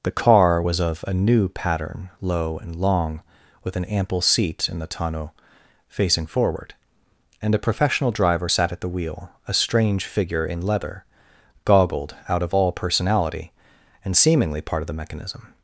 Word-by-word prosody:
The - - -2
car 90 -7 +5
was 85 0 0
of 85 -2 -2
a - - -3
new 100 +1 +3
pattern, 90 +1 -5
low 85 -4 -3
and 85 -1 -11
long, 85 -4 -1 0.4
with 95 - -6
an 90 -1 -3
ample 95 -2 -2
seat 90 -2 +3
in 85 - -7
the 80 - -7
tonneau, 80 -2 -6 0.6
facing 85 -5 +1
forward; 80 - -2 0.7
and 105 0 0
a 105 +1 -1
professional 130 +1 +1
driver 85 -3 +1
sat 85 0 +2
at - - -16
the 90 - -4
wheel, 85 -3 -7 0.2
a - - -5
strange 110 -4 +2
figure 85 -5 -2
in 85 0 -5
leather, 105 +3 -4 0.6
goggled 95 -4 +3
out 90 0 0
of 85 - -4
all 95 -2 +3
personality 90 -3 -1 0.5
and 95 -2 +3
seemingly 120 - +5
part - - -4
of - - -10
the - - -5
mechanism. 80 0 -10
90 Hz, 165 wpm, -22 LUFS, 85-100 Hz, 0.7 s, car